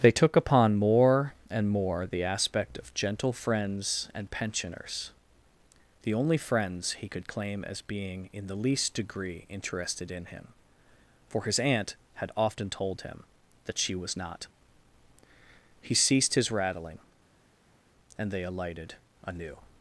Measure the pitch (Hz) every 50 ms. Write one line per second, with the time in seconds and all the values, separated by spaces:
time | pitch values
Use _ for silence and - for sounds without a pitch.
0 | - 117 - - 165 156 - 165 - - 143 127 113 107 104 101 104 104 110 120
1 | 127 131 131 135 143 139 - - - - - 113 104 101 104 101 95 92 85 87
2 | 92 95 - 90 87 90 95 98 - - - 110 98 - - - - - - -
3 | - 101 104 - - 131 120 - - 120 113 107 104 98 98 98 98 - - -
4 | - - - - 101 - - - 113 110 - - - 87 85 - - - - -
5 | - - - _ _ _ _ _ _ _ _ _ _ _ - _ _ _ _ _
6 | - 113 107 113 139 160 165 151 - - 127 113 104 92 90 90 87 - - -
7 | - 104 - 92 87 - - 110 104 101 101 101 - - 101 - - - 104 101
8 | 98 95 92 95 92 - - 104 98 95 95 101 107 131 139 135 - - - -
9 | 101 - - 98 95 92 85 80 - - 98 98 - - - 90 87 - - -
10 | 90 85 90 90 87 - - - - - - _ _ _ _ _ _ _ - _
11 | _ _ _ _ _ _ - 110 - 107 101 - 120 143 131 110 98 - - _
12 | _ _ _ - 101 90 - 107 110 113 - - 104 95 - - 98 95 92 -
13 | - - - - - _ _ _ _ _ _ _ _ - - - - - 95 92
14 | 90 85 - 98 92 85 85 - - - _ _ _ _ _ _ _ _ _ _
15 | _ - - - - _ - - - - - - _ _ - - - - 123 -
16 | - - 135 135 127 - - 143 120 - 113 104 95 92 87 82 82 80 80 -
17 | - _ _ _ _ _ _ _ _ _ _ _ _ _ _ _ _ _ _ _
18 | _ _ - - 107 101 98 92 90 90 92 92 90 87 85 82 80 82 - -
19 | _ _ _ _ - - 87 85 82 78 69 - - - - -